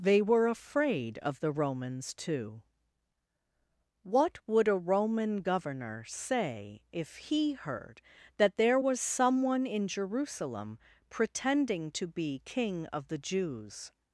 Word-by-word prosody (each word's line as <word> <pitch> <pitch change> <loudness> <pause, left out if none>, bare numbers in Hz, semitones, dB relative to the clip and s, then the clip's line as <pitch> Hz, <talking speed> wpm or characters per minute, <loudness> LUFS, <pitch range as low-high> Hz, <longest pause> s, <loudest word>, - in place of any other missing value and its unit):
They 200 +2 +6
were 230 +1 +5
afraid 230 - -1
of 145 -2 -4
the 155 - +1
Romans 130 -3 -3
too. 115 -9 -5 1.4
What 275 - +3
would 220 0 +5
a 210 - +6
Roman 205 +3 +1
governor 135 -12 -3
say 110 - -4
if 165 -3 -7
he 305 -1 0
heard 280 - -9 0.4
that 205 -2 +5
there 240 +3 +6
was 265 -2 +2
someone 260 0 +3
in 215 -5 -2
Jerusalem 185 - -4 0.3
pretending 230 - 0
to 185 - -3
be 155 -5 -5
King 195 -11 -3
of 150 -2 -7
the 160 +1 -5
Jews? 140 - -5
190 Hz, 125 wpm, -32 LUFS, 140-235 Hz, 1.4 s, They